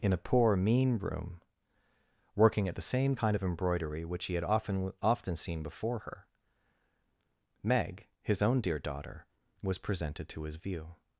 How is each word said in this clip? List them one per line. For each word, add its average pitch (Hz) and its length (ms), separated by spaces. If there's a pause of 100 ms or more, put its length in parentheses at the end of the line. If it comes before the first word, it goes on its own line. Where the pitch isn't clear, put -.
In 98 120
a 90 40
poor, 117 380
mean 117 420
room; 82 440 (920)
working 104 320
at 87 80
the - 60
same 135 340
kind 110 220
of 98 100
embroidery 85 640
which 87 220
he 90 80
had 85 80
often, 95 580
often 107 340
seen 80 280
before 110 360
her; - 280 (1400)
Meg, 104 440 (140)
his 104 220
own 123 180
dear 82 180
daughter, 71 460 (380)
was 95 160
presented 82 500
to 78 140
his 78 140
view. 82 400 (240)